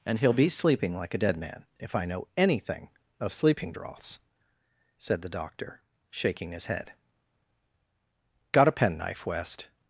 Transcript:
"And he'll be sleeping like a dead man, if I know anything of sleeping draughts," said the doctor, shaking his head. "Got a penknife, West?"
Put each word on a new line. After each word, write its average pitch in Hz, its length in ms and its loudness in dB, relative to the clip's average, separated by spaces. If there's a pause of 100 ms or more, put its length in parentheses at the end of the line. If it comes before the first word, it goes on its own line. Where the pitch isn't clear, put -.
"And 110 140 -2
he'll 123 140 4
be 135 160 4
sleeping 127 460 2
like 90 180 -6
a 95 60 -2
dead 98 180 2
man, - 280 -10 (140)
if - 160 -10
I 92 100 -2
know 90 220 -4 (100)
anything 170 520 0 (300)
of 104 140 -4
sleeping 151 380 2
draughts," - 500 -12 (760)
said - 260 -2
the 90 60 -10
doctor, - 540 -10 (280)
shaking 87 420 -2
his 85 140 -2
head. - 260 -6 (1600)
"Got 139 160 8
a 151 40 4
penknife, 90 540 0
West?" 85 440 -4 (200)